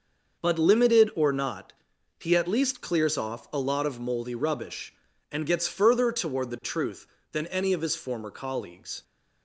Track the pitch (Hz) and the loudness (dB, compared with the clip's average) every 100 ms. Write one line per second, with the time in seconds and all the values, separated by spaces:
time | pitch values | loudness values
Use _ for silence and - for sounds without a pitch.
0 | _ _ _ _ 170 165 165 220 240 226 | _ _ _ _ -2 2 4 6 6 6
1 | 220 - 147 139 135 95 - _ _ _ | 6 4 2 2 -2 -6 -14 _ _ _
2 | _ _ 165 175 165 226 262 - - 170 | _ _ 2 2 2 0 0 -4 -2 0
3 | 156 143 110 117 - 147 135 143 143 120 | 2 0 -4 -8 -6 -4 -2 0 -2 -4
4 | 120 120 120 120 147 135 95 - - _ | -4 -4 -4 -2 -2 -2 -6 -10 -14 _
5 | _ _ _ 147 156 170 - - 208 240 | _ _ _ -6 -2 -2 -2 4 4 4
6 | 247 233 160 131 123 120 - 165 127 95 | 0 0 -4 -4 -4 -6 -6 -4 -4 -6
7 | - _ _ 151 165 185 190 180 156 - | -18 _ _ -6 -4 -2 0 0 -2 -4
8 | - 117 107 - 135 131 95 87 - - | -6 -6 -6 -8 -6 -4 -6 -14 -14 -14
9 | _ _ _ _ | _ _ _ _